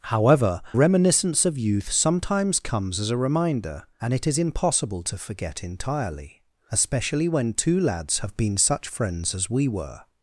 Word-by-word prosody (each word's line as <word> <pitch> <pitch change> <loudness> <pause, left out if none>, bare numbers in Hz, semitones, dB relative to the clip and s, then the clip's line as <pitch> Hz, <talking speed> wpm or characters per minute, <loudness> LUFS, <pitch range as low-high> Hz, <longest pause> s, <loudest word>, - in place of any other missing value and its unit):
However, 115 - +3
reminiscence 180 - +4
of 175 -6 0
youth 105 -4 -2
sometimes 190 +3 +2
comes 95 -4 -4
as 105 +2 -3
a 120 - 0
reminder, 130 - -2 0.2
and 115 +3 -3
it 130 +5 -2
is 150 -1 +2
impossible 160 - 0
to 100 +3 -4
forget 90 - -9
entirely, 90 - -7 0.3
especially 120 +8 +1
when 130 -9 -1
two 165 - +1
lads 85 - 0
have 105 -1 -10
been 105 -4 -1
such 145 +9 +3
friends 85 -6 -3
as 95 -2 -3
we 135 +4 0
were. 95 - -7
120 Hz, 160 wpm, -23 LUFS, 100-155 Hz, 0.3 s, reminiscence